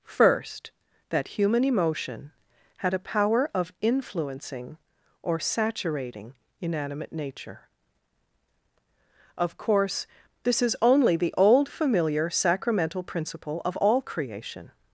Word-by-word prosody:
"First, - - +2 0.4
that - - -1
human 215 +4 +2
emotion 165 - -1 0.5
had 185 -1 -1
a 190 - 0
power 220 - +1
of 180 -1 -2
influencing 155 - -3 0.4
or 165 -2 -1
saturating 150 - -3 0.3
inanimate 155 -4 -5
nature. 145 -4 -8 1.8
Of 175 -1 -2
course 200 -3 +1 0.4
this 245 0 +2
is 240 -2 +2
only 245 -5 +6
the 170 0 -1
old 245 +9 +7
familiar 165 - +1
sacramental 180 0 +1
principle 165 -2 -6
of 180 +1 -3
all 215 +6 +4
creation. 120 - -8
180 Hz, 105 wpm, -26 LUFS, 155-220 Hz, 1.8 s, old